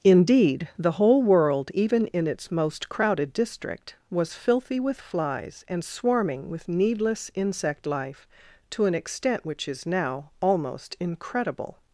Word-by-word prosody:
Indeed, 180 - +7
the 170 -1 +2
whole 220 +9 +6
world 155 - +4
even 220 +2 +2
in 170 -2 -1
its 150 - -5
most 160 -3 -2
crowded 195 -11 0
district 230 +1 -5 0.2
was 170 -1 -1
filthy 255 +2 0
with 270 0 -2
flies 155 -6 -5
and 175 -2 -4
swarming 195 - -1
with 165 +2 -10
needless 215 +4 0
insect 190 -6 -2
life 140 -1 -5 0.4
to 210 - +1
an 185 - +2
extent 215 +3 -2
which 155 -1 -6
is 135 +3 -8
now 150 -5 -2
almost 180 -9 -1
incredible. 175 +8 -5
180 Hz, 140 wpm, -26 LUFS, 155-220 Hz, 0.4 s, Indeed